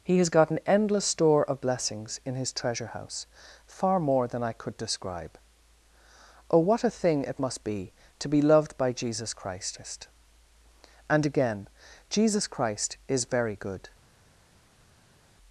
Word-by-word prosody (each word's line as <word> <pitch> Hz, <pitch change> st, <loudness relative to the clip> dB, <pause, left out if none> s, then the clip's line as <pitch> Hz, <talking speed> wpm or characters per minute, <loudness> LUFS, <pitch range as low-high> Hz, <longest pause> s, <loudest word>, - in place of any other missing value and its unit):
He 180 Hz, -1 st, +3 dB
has 180 Hz, -2 st, +4 dB
got 160 Hz, -1 st, +6 dB
an 160 Hz, -, -1 dB
endless 205 Hz, 0 st, +3 dB
store 155 Hz, -5 st, +5 dB
of 135 Hz, -1 st, -4 dB
blessings 115 Hz, -4 st, -3 dB
in 130 Hz, -1 st, -6 dB
His 130 Hz, -1 st, -3 dB
treasure 120 Hz, -4 st, -3 dB
house, -, -, -9 dB, 0.4 s
far 190 Hz, 0 st, +1 dB
more 135 Hz, -6 st, +2 dB
than 120 Hz, 0 st, -5 dB
I 115 Hz, -1 st, -3 dB
could -, -, -11 dB
describe. -, -, -6 dB, 1.1 s
Oh, 165 Hz, -, +7 dB
what 215 Hz, +9 st, +3 dB
a 235 Hz, -, +4 dB
thing 165 Hz, -9 st, +1 dB
it 130 Hz, +2 st, -7 dB
must 130 Hz, -3 st, -4 dB
be 105 Hz, -4 st, -7 dB, 0.3 s
to 145 Hz, -, -5 dB
be 150 Hz, 0 st, +4 dB
loved 155 Hz, +1 st, +5 dB
by 130 Hz, -1 st, 0 dB
Jesus 115 Hz, -3 st, -4 dB
Christ -, -, -9 dB, 1.0 s
And 150 Hz, 0 st, +4 dB
again, 125 Hz, -9 st, 0 dB, 0.4 s
Jesus 210 Hz, -2 st, +2 dB
Christ 110 Hz, -5 st, -2 dB
is 130 Hz, -3 st, +1 dB
very 120 Hz, -4 st, -1 dB
good. 95 Hz, -2 st, -10 dB
135 Hz, 145 wpm, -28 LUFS, 120-165 Hz, 1.1 s, Oh